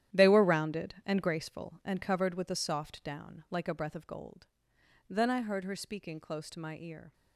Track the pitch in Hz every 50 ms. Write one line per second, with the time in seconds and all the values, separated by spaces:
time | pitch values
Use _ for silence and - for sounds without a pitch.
0 | _ _ - 185 196 190 202 214 208 175 170 156 156 156 151 160 - 196 - 196
1 | _ - 196 196 - 180 160 165 - - _ - - 170 165 - _ - 190 180
2 | - - 190 175 190 185 175 185 180 - 185 - - - 160 147 156 - - -
3 | _ 156 143 143 - - - 165 - _ 180 175 170 - 160 151 156 151 - 165
4 | - - - - - - - - - _ _ _ _ _ _ _ _ _ _ _
5 | _ _ 185 208 233 247 254 254 233 208 208 190 185 190 196 180 - _ 220 196
6 | - 175 160 156 - - 160 151 156 - - 175 160 156 156 - 165 170 160 151
7 | 175 170 _ _ _ _ _